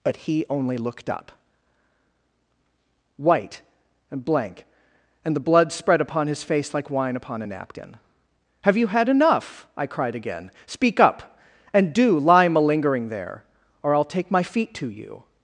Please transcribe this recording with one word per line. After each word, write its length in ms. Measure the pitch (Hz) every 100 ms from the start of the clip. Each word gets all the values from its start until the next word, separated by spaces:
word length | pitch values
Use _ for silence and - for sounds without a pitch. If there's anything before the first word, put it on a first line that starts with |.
But 140 | 139 123
he 280 | - 156 -
only 280 | 143 127 123
looked 320 | 117 - -
up 220 | 92 - _ _ _ _ _ _ _ _ _ _ _ _ _ _ _ _ _ _ -
white 440 | 147 156 98 - _ _ _ _ _
and 160 | 139
blank, 400 | 123 156 104 87 _ _ _ _ _ _
and 120 | 160
the 40 | 147
blood 320 | 135 165 165
spread 300 | - - 165
upon 260 | 147 160 147
his 160 | 147
face 300 | - 151 143
like 160 | 147 -
wine 260 | 135 131
upon 260 | 127 - 113
a 60 | 107
napkin. 520 | 95 92 - 95 - _ _ _ _ _ _
"Have 140 | - 196
you 120 | 226
had 200 | 226 233
enough?" 580 | 269 311 165 - - - -
I 100 | 143
cried 300 | - 127 117
again. 340 | 110 85 92 _ -
"Speak 340 | - 247 -
up, 380 | 185 - - _ _ _ _
and 200 | 208 185
do 240 | 143 247 160
lie 300 | 147 180 180
malingering 600 | 160 151 151 143 131 113
there, 360 | 107 90 104 _ _ _ _
or 120 | 147
I'll 100 | 147
take 260 | 147 185 180
my 120 | 185
feet 320 | 180 233 220 -
to 140 | 127
you." 340 | 104 104 101 _ _